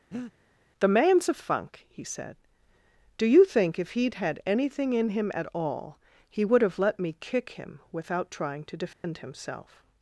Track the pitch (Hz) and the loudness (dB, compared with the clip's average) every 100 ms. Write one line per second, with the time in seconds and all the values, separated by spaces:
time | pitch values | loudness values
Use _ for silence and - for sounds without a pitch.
0 | _ 226 240 _ _ _ _ _ 196 208 | _ -12 -12 _ _ _ _ _ 4 6
1 | 330 370 349 - - 135 151 - _ - | 6 4 4 -4 -2 -4 -4 -18 _ -16
2 | 156 - - - _ _ _ _ _ _ | -12 -10 -12 -14 _ _ _ _ _ _
3 | _ - 226 302 392 233 175 170 175 240 | _ -2 6 8 8 4 2 -2 -6 -2
4 | 247 214 185 147 - 214 277 - 269 233 | -2 -2 -4 -2 -2 0 0 -2 -2 0
5 | 226 202 208 - 160 170 156 127 - - | 0 -2 -4 -4 -6 -4 -4 -6 -10 -18
6 | _ _ _ - 208 240 208 180 196 - | _ _ _ -4 4 4 4 2 -2 0
7 | 175 156 - 247 233 - - 143 _ 165 | -6 -6 -6 -6 -6 -16 -16 -18 _ -12
8 | - 180 180 - 151 143 151 165 175 - | -6 -6 -6 -6 -6 -6 -12 -10 -10 -8
9 | 175 160 123 147 - 120 - _ _ _ | -10 -10 -14 -12 -12 -12 -14 _ _ _